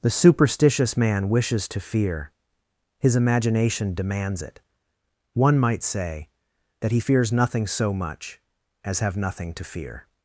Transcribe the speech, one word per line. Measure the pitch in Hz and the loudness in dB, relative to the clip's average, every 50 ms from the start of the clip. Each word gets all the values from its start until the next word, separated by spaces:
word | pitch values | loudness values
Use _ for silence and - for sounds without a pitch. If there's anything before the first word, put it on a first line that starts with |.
The | - 120 | 0 0
superstitious | - - - 175 151 - 156 131 - - 147 147 - - 131 117 - | 0 8 8 8 8 8 2 2 4 4 2 2 4 2 -2 0 0
man | 123 117 110 104 98 98 98 | 0 0 0 0 0 0 0
wishes | 110 123 117 - 123 107 - | 0 0 0 0 -2 -4 -4
to | - - 98 | -6 -8 -8
fear; | - - - 110 104 95 85 78 73 - _ _ _ _ _ _ _ _ _ _ _ _ _ | -8 -2 -2 0 0 0 -2 -6 -8 -12 _ _ _ _ _ _ _ _ _ _ _ _ _
his | _ - 135 117 | _ 2 2 2
imagination | 127 120 120 120 120 110 117 113 113 113 117 - - 110 98 90 | 4 2 2 2 2 2 2 2 2 2 0 0 -2 -4 -4 -4
demands | 92 95 98 98 101 98 98 98 87 | -4 -4 -4 -4 -4 -4 -4 -6 -6
it; | 78 64 _ - _ _ _ _ _ _ _ _ _ _ _ _ _ _ _ | -8 -12 _ -20 _ _ _ _ _ _ _ _ _ _ _ _ _ _ _
one | 117 127 143 147 139 | 2 2 4 4 4
might | 127 117 117 - | 2 0 0 -2
say, | - - - 104 90 85 78 76 76 _ _ _ _ _ _ _ _ _ _ _ | -4 -6 -4 -4 -4 -6 -8 -10 -12 _ _ _ _ _ _ _ _ _ _ _
that | - 110 | -4 0
he | 113 | 0
fears | 120 - - 135 127 123 104 | 0 2 2 2 2 2 2
nothing | 120 120 123 120 - 117 107 | 0 0 0 0 -2 -4 -4
so | 95 - - 113 104 98 | -4 -4 -2 -2 -2 -2
much, | 95 90 78 73 _ - - - _ _ _ _ _ _ _ _ _ - | -4 -6 -6 -8 _ -16 -20 -20 _ _ _ _ _ _ _ _ _ -8
as | 101 95 92 | -6 -4 -2
have | 113 101 87 | -2 -2 -2
nothing | 104 98 95 - - 87 85 80 | -2 -4 -4 -6 -6 -10 -10 -10
to | - 87 | -12 -14
fear. | - - 90 73 62 57 69 _ _ _ _ | -12 -10 -12 -12 -12 -14 -16 _ _ _ _